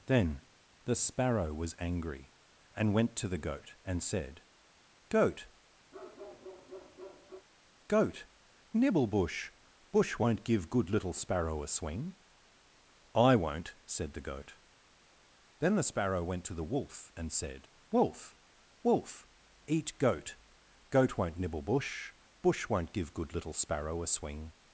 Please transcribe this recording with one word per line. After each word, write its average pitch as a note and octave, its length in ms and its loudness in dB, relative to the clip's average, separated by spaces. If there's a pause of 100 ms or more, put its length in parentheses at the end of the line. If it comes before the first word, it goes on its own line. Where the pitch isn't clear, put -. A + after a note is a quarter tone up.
Then F2 340 4 (440)
the A#2+ 100 0
sparrow A2+ 580 0
was E2 260 -6
angry, E2 540 -4 (420)
and G#2+ 180 2
went A2+ 240 2
to A2 100 -4
the F2+ 100 -2
goat D2+ 380 -6 (100)
and F2+ 160 -2
said," D2 400 -6 (680)
Goat, - 380 2 (2500)
goat, G#3 380 2 (480)
nibble A3 320 6
bush, F#2+ 440 0 (420)
bush - 260 4
won't A2+ 260 2
give G2+ 260 0
good A#2 200 2
little G2 240 0
sparrow E2 480 -2
a D2 60 -6
swing."" G#2 460 -6 (1000)
I B2 220 8
won't!" D#2+ 400 -2 (100)
said D2+ 260 -6
the D2 80 -10
goat. C#2 360 -10 (1040)
Then G#3+ 160 2
the E3+ 140 0
sparrow F#2+ 340 0
went F2+ 220 -4
to - 80 -8
the D#2+ 160 -6
wolf A#2 460 -4
and E2 140 -6
said," C2+ 380 -8 (220)
Wolf, - 460 0 (460)
wolf, - 440 0 (400)
eat D#3 320 -2
goat, G2 380 0 (540)
goat C3 260 4
won't E2+ 200 0
nibble D#2+ 260 -4
bush, - 500 -2 (280)
bush - 280 0
won't F2+ 240 0
give D#2+ 200 -4
good E2 220 -6
little D#2+ 180 -6
sparrow D#2 480 -4
a E2 60 -4
swing." D#2 460 -6 (220)